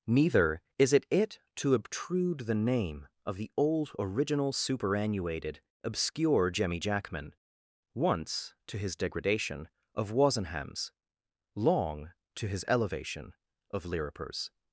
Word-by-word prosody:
Neither 115 - +5 0.2
is 135 +1 +7
it 140 - +7
it 210 +4 +3 0.2
to 140 -2 +3
obtrude 175 - 0
the 115 -2 -1
name 105 - 0 0.2
of 105 -2 -4
the 110 +1 -7
old 150 0 +2
original 140 +7 +1
superannuated 100 -10 -1 0.2
obscure 150 - +3
Jemmy 90 -3 0
Jackman, 100 +1 -3 0.6
once 80 - 0
(to - - -7
his 100 -4 -3
degradation) 100 -8 -1 0.2
of 105 -1 -3
Wozenham's, 110 - +1 0.6
long 75 0 +1 0.2
(to 110 - -4
his 100 -3 -4
elevation) 115 -6 -1 0.3
of 100 -2 -5
Lirriper's. 80 -4 -5
105 Hz, 115 wpm, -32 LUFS, 85-135 Hz, 0.6 s, is